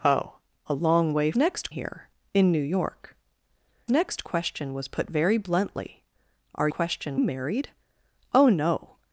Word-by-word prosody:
"Oh, - - +2 0.3
a 150 - 0
long 160 +1 +3
way 150 0 +2
next 315 +9 +1
here! - - -9 0.2
In 195 -2 +5
New 155 -3 +1
York." 180 +6 -4 0.7
Next 315 +9 +1
question 165 -5 -4
was 135 0 -6
put - - -4
very 170 +8 +2
bluntly. 190 -1 -3 0.5
"Are 150 +1 +1
question 150 -4 -3
married?" 140 - -1 0.6
"Oh 270 0 +8
no!" 165 -4 0
170 Hz, 130 wpm, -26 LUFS, 150-195 Hz, 0.7 s, Oh